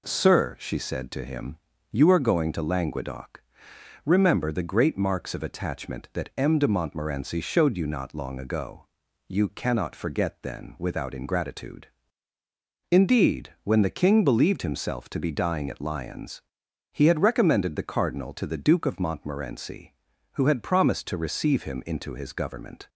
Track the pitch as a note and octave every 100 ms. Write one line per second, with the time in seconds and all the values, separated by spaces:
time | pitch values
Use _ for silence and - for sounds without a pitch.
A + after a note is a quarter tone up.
0 | - - F#3+ E3+ C2 - - D2 - C2+
1 | C2 C2+ C2 B1 A#1+ D2 _ _ _ A2
2 | D#3+ F3+ A#2 F2 D#2+ D#2+ D#2 F2+ D#2+ C2
3 | B1+ B1 - - _ _ - - - -
4 | - F#3 F#3+ G#2+ D#2 D#2 E2 G2+ D3+ -
5 | G2 F#2 - D#2 D2+ - F2+ C2+ - A#1+
6 | - F2 D2+ - C#3+ D#3+ C#3 G2 D#2+ D#2+
7 | D2+ C#2 - E2+ - - D3 F2+ D2+ D2
8 | C2 D2+ C2 C2 C2 D#2+ A#1+ - _ _
9 | _ _ _ F#2+ G#2 - B2 A#2+ D#2+ -
10 | F2 D2+ F2+ _ - A1 G1+ - F2+ E2
11 | C2+ C2 C2 F2+ E2 - A1 G1+ - _
12 | _ _ _ _ _ _ _ _ _ F3+
13 | F#3+ B3 D3 C2+ B1 _ - A2 F#2+ -
14 | F#3 A3 D#3+ A2+ E3 G2 E2 C#2 - B1+
15 | - F2 E2 D2+ F2 E2 C#2+ - D2+ D2+
16 | A#1 G#1 A1+ - _ _ _ _ _ -
17 | D3+ D#3+ G3+ B3 F#3 A#2 F2 D2+ - -
18 | F2 C#2 C2 D2 E2 D2+ G#2 E3 - F#2+
19 | E2+ D#2 D2 C#2+ C2 A1+ - G#1 - _
20 | _ _ _ - C3+ C3 - F#3 D3+ -
21 | - F2 D#2+ - D3+ C#3 - C2 D#2+ D#2+
22 | D2 B1+ C2+ - C#2+ A#1+ A1 G1+ -